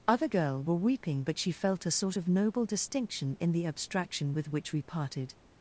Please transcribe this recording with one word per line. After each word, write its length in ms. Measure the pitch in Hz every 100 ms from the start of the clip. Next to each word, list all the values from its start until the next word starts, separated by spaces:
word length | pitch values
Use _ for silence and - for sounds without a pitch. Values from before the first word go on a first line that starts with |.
| -
Other 200 | 247
girl 380 | 311 196 147 135
were 120 | 151
weeping, 500 | 170 214 262 170 139
but 140 | 135 156
she 120 | 190
felt 320 | 156 196 185
a 60 | 175
sort 280 | - 190 190
of 120 | 170
noble 360 | 185 214 247
distinction 720 | 226 202 - 277 233 - 139 135
in 120 | 170
the 140 | 170 170
abstraction 680 | 147 - 190 175 - 143
with 180 | 147 151
which 220 | 147 -
we 100 | 151
parted. 520 | - 170 139 147 131 - - -